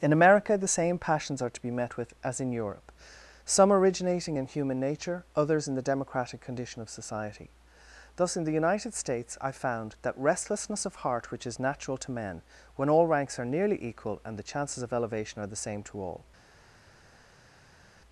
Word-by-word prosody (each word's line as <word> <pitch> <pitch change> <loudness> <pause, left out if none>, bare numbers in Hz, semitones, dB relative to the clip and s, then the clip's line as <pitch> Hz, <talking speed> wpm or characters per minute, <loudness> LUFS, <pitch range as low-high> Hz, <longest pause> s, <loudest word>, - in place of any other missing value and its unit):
In 145 - +4
America 195 +6 +9
the 195 0 -2
same 175 -1 +3
passions 155 -5 -1
are 120 - -1
to - - -12
be 125 - -6
met 120 0 -3
with 120 -1 -7
as 130 0 -3
in 130 -2 -2
Europe; 105 -4 -6 0.5
some 195 0 +8
originating 180 -4 +4
in 135 0 -2
human 135 -3 -2
nature, 165 +6 -3
others 150 0 +3
in 135 - -2
the 130 +1 -1
democratic 130 -3 -3
condition 125 -1 -9
of 110 - -11
society. 105 - -9 0.6
Thus 180 +1 +1
in 170 - -1
the 155 0 0
United 205 +8 +1
States 120 0 -3
I 135 - -2
found 115 -5 -4
that - - -2
restlessness 205 - 0
of 190 - -6
heart 120 -1 -3
which 120 +1 -8
is 120 0 -7
natural 135 0 -2
to 130 0 -8
men, 100 -8 -7 0.3
when 135 +1 0
all 165 +2 +7
ranks 140 -4 +1
are 120 0 -4
nearly 195 +4 +1
equal 110 -3 -7
and 110 -2 -9
the 105 - -12
chances 145 -4 -4
of 125 - -10
elevation 110 -2 -3
are 100 - -6
the 110 - -5
same 105 -2 -6
to 100 0 -11
all. 90 -4 -9
135 Hz, 190 wpm, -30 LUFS, 120-165 Hz, 0.6 s, America